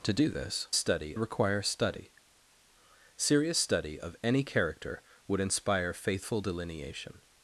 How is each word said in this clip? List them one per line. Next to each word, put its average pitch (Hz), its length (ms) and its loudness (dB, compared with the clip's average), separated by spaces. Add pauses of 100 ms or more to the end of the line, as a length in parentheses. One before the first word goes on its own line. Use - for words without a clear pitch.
To 107 100 2
do 147 160 4
this - 460 -4
study 78 440 0
require 104 420 0
study. - 520 -2 (1040)
Serious 151 420 4
study 78 400 0
of - 240 -10
any 131 220 4
character - 580 0 (240)
would 98 140 2
inspire 95 520 0
faithful 101 480 -2
delineation. 85 800 -6 (240)